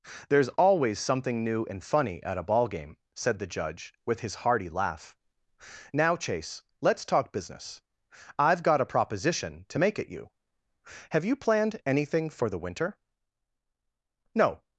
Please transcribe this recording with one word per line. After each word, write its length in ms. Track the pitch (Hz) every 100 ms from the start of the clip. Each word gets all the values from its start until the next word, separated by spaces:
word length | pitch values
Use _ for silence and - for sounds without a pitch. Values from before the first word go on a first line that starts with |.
| - - -
"There's 200 | 143 123
always 480 | - 185 190 123 101
something 440 | - 131 131 117
new 200 | 113 113
and 180 | 110 95
funny 400 | - 151 123 85
at 140 | - 92
a 60 |
ball 240 | 87 110 120
game," 300 | 87 76 - _
said 240 | - 127 104
the 80 | 95
judge, 460 | 92 80 82 - _
with 160 | - 113
his 140 | 107
hearty 340 | - 120 120 87
laugh. 460 | 85 95 80 - _ _ _ _ _ - - -
"Now, 220 | 143 165
Chase, 480 | 175 - 87 - - _ _
let's 240 | 165 220
talk 260 | - 160 120
business. 500 | 107 87 - - - _ _ _ - - -
I've 240 | 147 180
got 180 | 170 151
a 40 |
proposition 800 | 127 123 107 101 139 165 85 78 -
to 100 | 139
make 220 | 190 208
at 80 | -
you. 200 | 82 - _ _ _ _ _ - - -
Have 140 | 160 185
you 100 | 285
planned 460 | - 214 220 - -
anything 440 | 139 147 165 160
for 200 | - 113
the 80 | 90
Winter?" 400 | 87 90 170 - _ _ _ _ _ _ _ _ _ _ _ _ _
"No." 280 | 220 151 - _